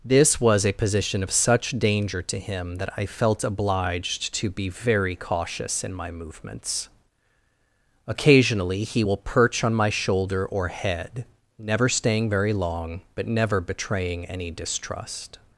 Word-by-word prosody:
This 135 +4 +6
was 110 -4 +5
a 100 - +4
position 100 -1 -1
of 95 - -4
such 120 +6 +4
danger 105 -4 0
to 90 - -4
him 90 -3 -7
that 95 +1 -6
I 100 - -2
felt 110 +2 0
obliged 95 -3 -2
to 110 - -1
be 95 +1 -6
very 100 -2 0
cautious - - -3
in - - -7
my 85 -2 -8
movements. 85 -2 -7 1.2
Occasionally 110 -9 +5
he 110 +1 0
will 100 -2 +1
perch 120 +4 +2
on 115 -1 +2
my 105 -1 +3
shoulder 95 -2 0
or 95 -3 -3
head, 95 +8 -5 0.3
never 110 +4 +1
staying 115 -3 +2
very 100 +1 +1
long 85 -2 -4
but - - -5
never 110 -3 +1
betraying 90 -1 -4
any 90 -2 -8
distrust. - - -7
100 Hz, 145 wpm, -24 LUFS, 90-110 Hz, 1.2 s, This